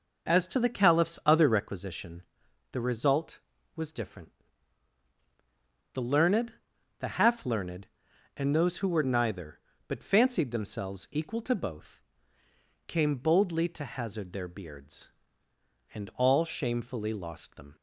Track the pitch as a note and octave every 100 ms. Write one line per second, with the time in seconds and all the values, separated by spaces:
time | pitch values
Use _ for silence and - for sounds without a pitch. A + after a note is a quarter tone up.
0 | _ _ - F3+ - C4 A#3+ - G3 E3
1 | E3 - - D#3 D3 G#2+ - F#2 F#2+ -
2 | F2 E2+ - _ _ _ _ B2+ B2 A2+
3 | C#3+ C#3+ - - _ _ _ - D#3+ -
4 | F#2+ - D#2+ _ _ _ _ _ _ _
5 | _ _ _ _ _ _ _ _ _ C3
6 | B2 C#3+ E3+ G#3+ A#3+ _ _ _ _ _
7 | A#2 - G#3+ A#3 B2+ A2 F2+ F#2 G2+ _
8 | _ _ _ - C#3 D3+ F3 E3+ F#3+ E3+
9 | C3 B2 A#2 G2+ D2+ - _ _ _ C3
10 | - G3 B3+ - C3+ A2+ G2+ - F#2+ G2
11 | - D3+ - A3+ A3+ G#3+ F#2 D#2 - -
12 | _ _ _ _ _ _ _ _ - E3+
13 | D3+ C3+ D3 F3 G3 E3 E3 - C3 -
14 | A2+ G2+ F#2 F#2+ F2+ F2+ E2+ C#2+ C#2 -
15 | - _ _ _ _ _ _ _ _ A2
16 | G2+ - B2+ C#3 E3 - B2+ A#2+ B2 A#2+
17 | G#2+ G#2+ E2+ E2+ - - D2 D2+